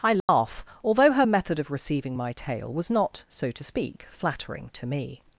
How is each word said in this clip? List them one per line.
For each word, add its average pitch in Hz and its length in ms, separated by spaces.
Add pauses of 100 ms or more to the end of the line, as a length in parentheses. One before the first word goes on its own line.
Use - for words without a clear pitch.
I 220 120
laugh, 151 480 (180)
although 254 300
her 262 160
method 185 340
of 143 120
receiving 135 480
my 123 160
tale 113 400
was 170 180
not, 214 380
so 123 240
to - 100
speak, - 480
flattering - 600
to - 120
me. 127 380 (160)